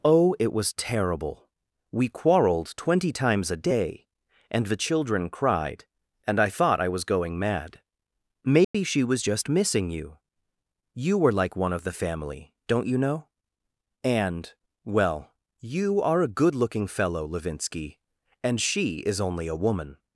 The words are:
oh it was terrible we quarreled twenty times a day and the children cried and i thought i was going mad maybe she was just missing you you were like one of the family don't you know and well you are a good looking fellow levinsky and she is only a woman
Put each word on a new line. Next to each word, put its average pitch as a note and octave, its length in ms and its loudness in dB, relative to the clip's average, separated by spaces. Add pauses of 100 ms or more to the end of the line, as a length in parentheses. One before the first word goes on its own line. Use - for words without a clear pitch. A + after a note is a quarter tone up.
oh E3 360 6
it A2+ 120 2
was G#2 220 -2
terrible F2 720 -4 (440)
we A#2 180 0
quarreled G#2 680 2
twenty F3 360 0
times G#2 400 0
a F2 60 -2
day G#2+ 500 -2 (460)
and A2+ 120 2
the G2+ 160 -2
children A2+ 480 0
cried E2+ 560 -2 (400)
and G#2 140 0
i G#2 100 4
thought C#3+ 320 2
i F2+ 80 2
was F#2 140 -2
going F2 340 0
mad F#2 440 -4 (640)
maybe E3+ 400 2
she D3 200 0
was B2 180 0
just - 280 -2
missing C3+ 420 0
you D2+ 260 -8 (760)
you E3 240 -2
were D3+ 140 6
like F#2+ 240 0
one F#2 180 0
of E2+ 100 -4
the F2+ 100 -4
family D#2 600 -6 (140)
don't A#2 200 0
you B2+ 100 0
know C#3 300 -2 (760)
and G2 500 0 (300)
well F#2 480 0 (280)
you G3 420 -2
are E3 200 2
a B2 140 -2
good D#3+ 180 2
looking A2+ 340 -2
fellow E2+ 400 -2
levinsky D#2+ 680 -8 (460)
and A#2+ 160 0
she A2+ 460 -2
is G2+ 160 0
only F2 260 -2
a D#2+ 80 -4
woman E2 420 -2 (180)